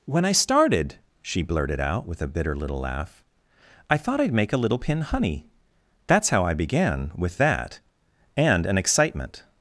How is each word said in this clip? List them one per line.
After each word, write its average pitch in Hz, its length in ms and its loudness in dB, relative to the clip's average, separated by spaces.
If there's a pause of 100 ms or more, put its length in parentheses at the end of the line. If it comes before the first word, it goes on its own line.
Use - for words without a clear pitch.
"When 165 200 0
I 196 60 0
started," 196 640 2 (260)
she - 200 -4
blurted 76 400 -2
out 73 260 -2
with 85 160 -8
a 73 60 -4
bitter 76 280 -2
little 69 240 -6
laugh, 65 420 -8 (680)
"I 151 80 4
thought 262 240 -2
I'd 220 120 0
make 107 200 2
a 139 40 0
little 120 220 2
pin 156 220 -2
honey. 120 460 -2 (600)
That's 196 220 4
how 95 160 4
I 85 80 2
began 78 640 0
with 87 220 -2
that 120 420 -2 (580)
and 95 280 4
an 98 120 2
excitement. - 680 -2 (180)